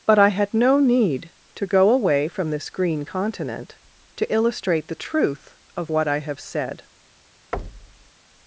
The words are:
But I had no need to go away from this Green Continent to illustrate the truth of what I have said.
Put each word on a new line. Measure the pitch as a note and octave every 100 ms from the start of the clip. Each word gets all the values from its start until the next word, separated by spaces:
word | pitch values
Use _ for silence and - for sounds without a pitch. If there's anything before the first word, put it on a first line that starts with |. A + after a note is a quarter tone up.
| -
But | G#3+
I | G3+
had | F#3+ G3+
no | A3 B3 C#4
need | C4+ B3 G3+ C3 - _ _
to | - G3
go | F#3+ G3
away | B3+ G3+ C#3+ D#3
from | - D#3+
this | D3 -
Green | - F3+ D3+
Continent | D3 F#3 G#3 G#3 C#3 A#2 B2 - - _ _
to | - -
illustrate | A3 A3+ A#3 - D#3+ -
the |
truth | E3+ - D#4 G3+ C#3 - _ _
of | - E3
what | D#3 D3+
I | D3
have | D3 C#3+
said. | - D#3 B2 - - _ _ _ _ _ _ - - - - - _ _ _ _